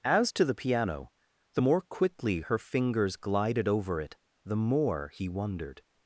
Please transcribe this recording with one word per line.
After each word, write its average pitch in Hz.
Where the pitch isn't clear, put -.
As 190
to 185
the 131
piano, 107
the 120
more 143
quickly 110
her 107
fingers 113
glided 104
over 95
it 73
the 104
more 110
he 95
wondered. 90